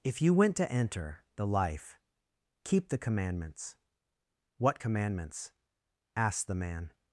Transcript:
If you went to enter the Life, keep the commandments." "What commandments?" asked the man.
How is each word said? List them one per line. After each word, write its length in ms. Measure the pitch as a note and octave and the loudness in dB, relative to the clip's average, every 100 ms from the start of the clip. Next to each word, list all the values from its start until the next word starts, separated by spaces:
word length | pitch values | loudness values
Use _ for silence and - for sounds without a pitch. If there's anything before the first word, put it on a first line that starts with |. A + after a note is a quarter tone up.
If 160 | C3+ - | -6 2
you 140 | D#3+ | 6
went 220 | F3+ G#3 F3+ | 6 6 2
to 140 | F3+ | 0
enter 520 | B2 A2+ F#2+ D2+ D2+ _ | 0 0 -2 -6 -10 _
the 100 | - | -4
Life, 540 | G2+ G2+ F2+ D2+ - - _ _ _ _ _ _ | 0 2 2 -2 -10 -20 _ _ _ _ _ _
keep 260 | - F#3+ F#3 | 0 0 2
the 80 | C3 | -4
commandments." 800 | - G#2+ F#2 F2+ D#2+ - - - _ _ _ _ _ _ _ _ | -2 0 0 -2 -6 -10 -16 -16 _ _ _ _ _ _ _ _
"What 220 | B2+ - | 0 0
commandments?" 760 | A2+ G#2+ G#2 F#2 D#2+ - - _ _ _ _ _ _ | -2 0 0 -2 -6 -12 -16 _ _ _ _ _ _
asked 320 | - A2 - - | -2 -2 -2 -4
the 80 | |
man. 380 | F#2 F2 E2+ E2+ _ _ | -4 -4 -6 -10 _ _